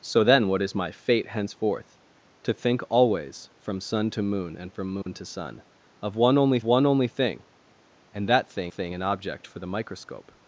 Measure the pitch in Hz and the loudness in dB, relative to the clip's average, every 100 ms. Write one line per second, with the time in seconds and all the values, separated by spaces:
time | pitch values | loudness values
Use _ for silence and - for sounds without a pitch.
0 | - 113 110 131 101 95 95 101 87 - | 2 2 6 6 4 0 0 -2 -6 -4
1 | - 117 - 113 101 - 110 95 - _ | 0 0 0 -6 -6 -2 -2 -2 -10 _
2 | _ _ _ _ - 110 120 123 - 120 | _ _ _ _ -6 -2 0 -2 2 4
3 | 123 92 71 - - _ - 95 - 110 | 4 2 -4 -14 -20 _ -8 -8 -4 -2
4 | 110 107 101 101 87 78 92 - 95 95 | -2 -2 -2 -2 -4 -8 -12 -8 -6 -6
5 | 95 92 92 - 76 57 _ _ _ _ | -8 -10 -12 -10 -10 -12 _ _ _ _
6 | 104 107 123 139 139 127 110 123 143 139 | -8 4 6 6 4 2 4 4 4 4
7 | 123 - 123 64 - _ _ _ _ _ | 0 0 -2 -2 -14 _ _ _ _ _
8 | _ 104 101 123 - - 87 95 87 90 | _ -6 2 2 0 -8 -8 -6 -6 -4
9 | 95 98 92 78 - - 90 101 113 92 | -2 -2 -4 -10 -14 -12 -6 -6 -6 -12
10 | - 53 - _ | -14 -16 -16 _